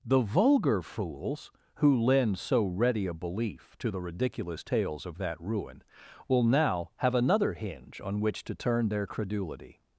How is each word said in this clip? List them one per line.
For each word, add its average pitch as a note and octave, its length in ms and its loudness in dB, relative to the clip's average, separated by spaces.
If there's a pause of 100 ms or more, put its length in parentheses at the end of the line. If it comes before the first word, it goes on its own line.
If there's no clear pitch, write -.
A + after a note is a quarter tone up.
'The C3 180 4
vulgar D3+ 600 4
fools, F2 680 -6 (240)
who C#3 260 4
lend A#2+ 380 4
so A#2 260 2
ready G#2 400 0
a F2 80 -2
belief F2+ 680 -6
to A2+ 120 -2
the F#2 100 -4
ridiculous F2+ 640 -4
tales F2+ 420 -2
of E2 120 -8
that E2+ 220 -4
Ruin, E2 440 -6 (440)
will B2+ 160 4
now A#2 540 2
have B2+ 180 0
another C3+ 380 2
hinge D2+ 480 -10
on G2+ 180 -4
which G#2+ 260 0
to G#2 100 -6
turn A#2 340 0
their G#2 180 -2
credulity.' F#2 760 -6 (180)